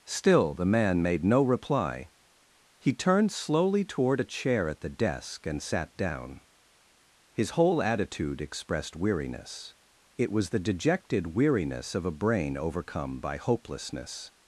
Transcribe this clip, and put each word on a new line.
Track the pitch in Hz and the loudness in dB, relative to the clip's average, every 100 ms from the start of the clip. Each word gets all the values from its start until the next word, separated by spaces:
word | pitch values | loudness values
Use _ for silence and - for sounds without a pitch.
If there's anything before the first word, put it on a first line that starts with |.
Still | - - 196 170 82 | -8 0 6 6 6
the | 73 | 2
man | 90 113 104 90 | 4 4 4 4
made | 87 87 | 4 4
no | 87 127 | 4 6
reply. | 131 120 - 139 80 64 67 _ _ _ _ _ _ _ | 4 2 2 0 0 -6 -12 _ _ _ _ _ _ _
He | - | -2
turned | 123 185 190 214 | 0 2 4 4
slowly | - - 151 190 202 | 0 0 2 4 2
toward | 190 - 127 135 | -2 0 2 2
a | |
chair | 123 - 135 120 80 | -2 -4 0 0 0
at | 76 | -4
the | 80 | -8
desk | 71 107 65 - - | -2 -2 -2 -10 -10
and | 82 76 | -6 -6
sat | - 95 76 - | -4 -4 -4 -4
down. | 95 69 62 67 _ _ _ _ _ _ _ _ _ | -4 -4 -8 -14 _ _ _ _ _ _ _ _ _
His | - 107 | -2 -2
whole | - 170 165 | 2 2 4
attitude | 101 113 95 - 73 69 | 0 0 -2 -2 -4 -4
expressed | 76 - - 80 - | -8 -10 -4 -4 -4
weariness. | 78 101 90 67 58 - - - - _ _ _ - | -2 0 0 -4 -8 -12 -14 -16 -20 _ _ _ -4
It | 120 | 0
was | 107 95 | 0 0
the | 113 | -2
dejected | 90 90 147 185 _ 110 85 | 0 0 0 0 _ -2 0
weariness | 85 151 120 76 62 - | 2 2 2 0 -6 -6
of | 101 | -4
a | 85 | -4
brain | 76 104 113 73 67 | -2 0 0 0 -2
overcome | 82 82 - 87 67 65 | -4 -4 -6 -6 -6 -6
by | 71 73 | -8 -6
hopelessness. | - 120 - 65 - 65 64 - - _ | -2 -2 -2 -12 -10 -10 -10 -14 -16 _